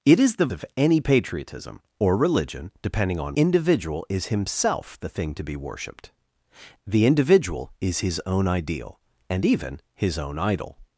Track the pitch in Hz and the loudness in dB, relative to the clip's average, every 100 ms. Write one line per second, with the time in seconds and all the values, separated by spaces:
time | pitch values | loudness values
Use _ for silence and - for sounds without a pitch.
0 | - 175 269 202 151 85 - - 151 160 | 8 6 6 2 -2 -2 -8 0 4 4
1 | 139 135 - 82 65 73 - 52 _ _ | 4 2 2 -8 -8 -12 -14 -18 _ _
2 | 98 98 165 139 71 67 85 _ 104 - | 2 4 2 2 -2 -8 -12 _ -6 -2
3 | 92 87 71 143 165 180 160 147 78 78 | -2 -2 -2 0 2 2 2 0 -2 -8
4 | - 95 - 104 98 - 226 - - - | -4 -6 -2 -4 -2 -2 -2 -2 -8 -12
5 | - - 80 73 76 71 69 50 - - | -10 -6 -6 -6 -8 -8 -10 -12 -14 -16
6 | - _ _ _ _ - - _ - 110 | -20 _ _ _ _ -20 -20 _ -2 2
7 | 113 147 135 190 90 71 67 - 95 85 | 4 4 4 4 4 -8 -10 -6 -4 -2
8 | 95 82 92 95 95 90 78 80 53 - | -2 -4 -2 0 0 0 -4 -8 -8 -18
9 | _ _ _ 92 202 262 65 67 _ _ | _ _ _ -2 0 0 -4 -14 _ _
10 | 98 78 71 73 98 90 - - - | -4 -2 -6 -4 -2 -2 -6 -14 -20